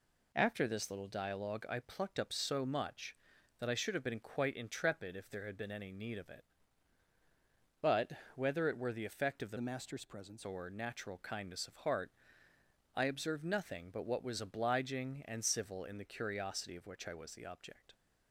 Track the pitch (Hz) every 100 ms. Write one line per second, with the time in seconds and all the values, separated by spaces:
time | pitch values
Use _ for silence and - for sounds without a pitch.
0 | _ _ _ - 214 - 127 110 - 98
1 | 98 101 98 98 104 107 - 123 - -
2 | 190 - 107 - - 143 131 143 98 -
3 | - - - - _ _ 120 120 - 180
4 | 131 113 - - 139 - 117 - 165 160
5 | 95 92 - 104 104 98 101 104 98 95
6 | 113 107 - - _ _ _ _ _ _
7 | _ _ _ _ _ _ _ _ 160 110
8 | 127 - - - 135 143 160 120 123 113
9 | 104 - 139 - 113 110 120 127 - 131
10 | - 104 95 107 101 92 90 101 117 -
11 | - 92 - 107 95 87 - - 151 117
12 | 90 _ - - - - _ _ _ -
13 | 135 139 160 156 160 202 - 87 87 107
14 | 92 120 127 107 101 110 117 127 131 131
15 | 131 139 - 113 110 - 101 95 90 101
16 | 101 - 110 101 98 - - 87 98 90
17 | - 85 80 - 90 90 - - - -
18 | _ _ _